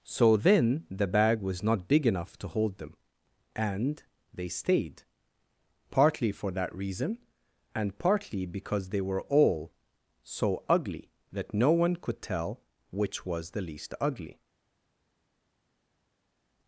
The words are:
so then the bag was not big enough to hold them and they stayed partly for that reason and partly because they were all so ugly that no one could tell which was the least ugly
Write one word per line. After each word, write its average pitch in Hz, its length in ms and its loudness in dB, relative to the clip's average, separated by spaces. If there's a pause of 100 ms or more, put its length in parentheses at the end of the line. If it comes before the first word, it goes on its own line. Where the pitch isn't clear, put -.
so 113 320 4
then 143 540 4
the 95 180 -2
bag 107 360 2
was 95 200 -2
not 104 260 0
big 147 180 4
enough 90 340 0
to 95 80 -8
hold 107 300 -2
them 76 180 -12 (600)
and 110 460 -2 (320)
they 90 140 -6
stayed 110 560 -2 (880)
partly 131 400 2
for 98 200 -4
that 92 220 -4
reason 98 440 -4 (580)
and 104 220 -4
partly 107 480 0
because 95 440 -4
they 98 120 -2
were 95 200 -2
all 104 500 2 (520)
so - 460 -2
ugly 139 420 -2 (200)
that 98 220 -6
no 123 180 4
one 170 240 2
could - 260 -6
tell 92 400 -4 (300)
which 98 340 -4
was 85 260 -4
the 104 100 -4
least 80 380 -8
ugly 123 400 -6 (2250)